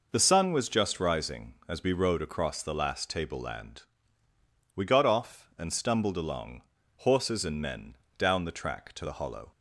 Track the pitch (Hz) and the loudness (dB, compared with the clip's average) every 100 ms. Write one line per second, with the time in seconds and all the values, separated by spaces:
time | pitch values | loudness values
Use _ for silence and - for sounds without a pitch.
0 | _ 120 - 190 185 156 120 110 101 - | _ 2 6 6 6 2 2 2 2 0
1 | 90 82 76 62 57 - - 85 92 87 | 2 2 -2 -8 -12 -18 -10 -4 -2 2
2 | 92 85 78 - 80 - - 76 71 - | 4 2 -2 -2 -2 -2 -6 -2 -2 -4
3 | - 85 78 67 60 57 55 57 _ _ | -6 -6 -4 -6 -8 -10 -12 -20 _ _
4 | _ _ _ _ _ _ _ - 98 131 | _ _ _ _ _ _ _ -8 4 6
5 | 139 110 - - _ - 82 - - 113 | 6 2 0 -20 _ -10 -6 -4 0 2
6 | 104 87 80 65 55 60 _ _ _ _ | 0 -2 -4 -6 -10 -16 _ _ _ _
7 | 127 131 - 110 87 76 73 57 53 - | 2 2 2 -4 -2 -4 -4 -8 -14 -20
8 | _ - 92 92 82 - 78 53 - - | _ 0 2 2 -2 -6 -6 -8 -12 -10
9 | - - 69 53 - _ | -10 -6 -8 -8 -16 _